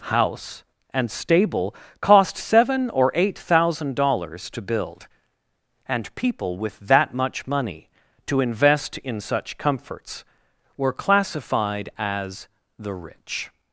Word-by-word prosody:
House -, -, -1 dB, 0.3 s
and 130 Hz, -3 st, 0 dB
stable 170 Hz, -, +1 dB, 0.3 s
cost 200 Hz, -2 st, +7 dB
seven 250 Hz, +3 st, +3 dB
or 130 Hz, -, +3 dB
eight 185 Hz, +3 st, +1 dB
thousand 165 Hz, -5 st, +1 dB
dollars 115 Hz, -, -1 dB
to 120 Hz, -, -8 dB
build, 115 Hz, +2 st, -5 dB, 0.8 s
and 120 Hz, -5 st, -4 dB
people 165 Hz, -, -3 dB
with 110 Hz, +1 st, -6 dB
that 100 Hz, +3 st, +4 dB
much 130 Hz, +1 st, -3 dB
money 120 Hz, -, -4 dB, 0.4 s
to 135 Hz, -2 st, +1 dB
invest 145 Hz, +5 st, +2 dB
in 120 Hz, -5 st, -6 dB
such 105 Hz, -, -5 dB
comforts 140 Hz, -4 st, -4 dB, 0.5 s
were 135 Hz, -1 st, 0 dB
classified 130 Hz, -, 0 dB
as 100 Hz, -3 st, -5 dB, 0.3 s
the 105 Hz, -2 st, -7 dB
Rich. 85 Hz, -4 st, -8 dB
130 Hz, 120 wpm, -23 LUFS, 105-165 Hz, 0.8 s, cost